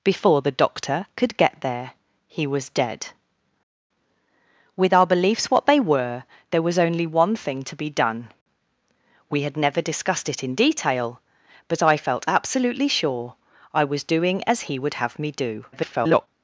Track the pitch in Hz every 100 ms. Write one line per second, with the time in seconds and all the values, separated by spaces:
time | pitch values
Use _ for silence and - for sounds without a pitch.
0 | - 185 208 147 139 131 143 - - 147
1 | 190 - 240 - 160 - 135 123 127 _
2 | _ _ _ - 143 139 131 - 120 -
3 | - _ _ _ _ _ _ _ _ _
4 | _ _ _ _ _ _ _ - 185 185
5 | 180 180 185 226 - 254 - 294 196 139
6 | 123 123 - _ _ 170 165 175 170 170
7 | 170 160 175 220 - 135 135 151 151 147
8 | 120 113 117 _ _ _ _ _ _ _
9 | _ _ _ 147 143 143 143 151 165 151
10 | - 170 - 139 131 127 277 302 151 127
11 | 120 123 _ _ _ - _ 165 160 151
12 | - 127 - 185 - 262 247 - 277 -
13 | 151 123 120 - _ _ _ 156 143 143
14 | - 160 175 190 - 240 - 135 139 -
15 | - - 151 139 127 110 - - 160 -
16 | 160 135 _ _